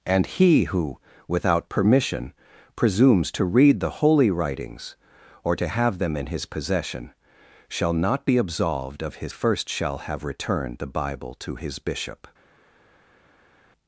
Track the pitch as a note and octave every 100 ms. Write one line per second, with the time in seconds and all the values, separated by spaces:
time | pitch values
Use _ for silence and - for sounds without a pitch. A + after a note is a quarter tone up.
0 | - F#2+ - - F3+ D3 D#2+ F#2 D#2 B1+
1 | _ - - F2 G2 E2+ - - G2+ C3
2 | - C2+ B1+ _ _ - _ - A2+ F#2+
3 | C3 G2+ D#2+ - F#2 G#2+ C#3+ A2 E2 -
4 | D#3 D#3 A#2 E2+ D#2 C2+ A#1 A1+ - -
5 | _ _ - - F2 F2 E2+ A2+ A#2+ F#2
6 | F2+ D2+ C#2 D#2+ - D#2 D2 F#2 D#2 B1+
7 | B1+ _ _ _ _ - _ - F2 E2
8 | F#2+ C3+ - B2 F#2 D#2+ F2 C#2+ C2 C#2+
9 | D#2 - D2+ - A#2 G#2 - - D#2 C#2
10 | - D2+ D2 C#2 - F2+ C2 - C#2+ D#2
11 | C#2+ C2+ B1+ C2 - C2 D2+ C#2 - C#2+
12 | - - - _ _ _ _ _ _ _
13 | _ _ _ _ _ _ _ _